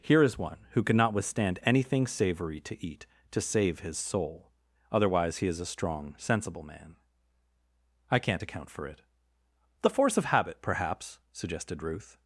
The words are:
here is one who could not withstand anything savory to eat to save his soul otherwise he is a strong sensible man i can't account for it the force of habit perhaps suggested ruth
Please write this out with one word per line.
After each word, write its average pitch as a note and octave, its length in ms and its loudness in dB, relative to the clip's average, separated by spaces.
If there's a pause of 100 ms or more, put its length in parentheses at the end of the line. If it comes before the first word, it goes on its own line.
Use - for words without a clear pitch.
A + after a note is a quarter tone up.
here D#3 220 6
is A#2+ 140 2
one D#2+ 340 -8
who A2+ 120 2
could A2 120 4
not A2+ 180 4
withstand G2 480 0
anything C3 460 2
savory E2+ 540 -2
to - 260 -10
eat D2+ 180 -12 (240)
to - 100 -2
save G2 420 0
his E2 180 -6
soul E2+ 520 -4 (400)
otherwise F2+ 460 2
he G2 100 0
is E2+ 120 -2
a F2 140 -8
strong D2 440 -4
sensible F#2+ 460 -2
man D#2 320 -18 (1120)
i B2+ 80 4
can't G#2 260 0
account D#2+ 280 -12
for C#2+ 180 -10
it D2 140 -14 (800)
the A3 80 4
force C4+ 300 2
of D#3+ 60 -2
habit F#2 360 0
perhaps - 580 -4 (140)
suggested E2 480 -8
ruth D#2+ 340 -8 (100)